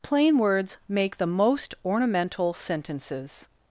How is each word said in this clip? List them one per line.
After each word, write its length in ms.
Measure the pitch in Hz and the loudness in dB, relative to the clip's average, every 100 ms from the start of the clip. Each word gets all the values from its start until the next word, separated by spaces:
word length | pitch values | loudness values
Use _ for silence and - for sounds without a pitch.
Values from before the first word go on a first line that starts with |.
PLAIN 360 | - 285 311 294 | 0 2 4 6
WORDS 400 | 208 190 190 - - | 4 2 0 -10 -4
MAKE 280 | 202 196 - | -2 -2 0
THE 100 | 170 | -2
MOST 480 | 185 214 277 - - | 2 2 2 -4 -8
ORNAMENTAL 720 | 180 214 247 190 175 - 175 | -2 0 0 0 -2 -2 -2
SENTENCES. 920 | 170 - 160 147 139 - 135 135 - - _ _ | -2 -6 -6 -4 -10 -8 -10 -10 -16 -20 _ _